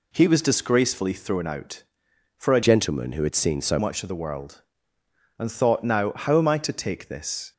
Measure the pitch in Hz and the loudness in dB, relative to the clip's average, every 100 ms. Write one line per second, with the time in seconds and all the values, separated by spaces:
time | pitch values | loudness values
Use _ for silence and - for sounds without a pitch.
0 | _ - 165 160 147 120 - 123 123 - | _ 2 4 6 2 0 2 2 2 0
1 | 95 95 - 95 82 73 - - _ _ | -4 -4 -4 -4 -2 -8 -10 -18 _ _
2 | _ _ _ _ - 127 113 110 - 69 | _ _ _ _ 2 4 6 4 2 -4
3 | 62 73 76 - 87 71 - 78 104 - | -4 -2 -2 0 -2 -2 -2 -2 -2 -6
4 | 95 87 80 71 71 - _ _ _ _ | -8 -8 -6 -8 -10 -18 _ _ _ _
5 | _ _ _ _ 113 - 123 113 120 107 | _ _ _ _ -8 0 2 2 0 0
6 | 101 - - 156 156 151 151 - 107 87 | 0 -4 0 2 4 0 -2 -6 -6 -6
7 | - 71 - - - | -8 -12 -10 -10 -12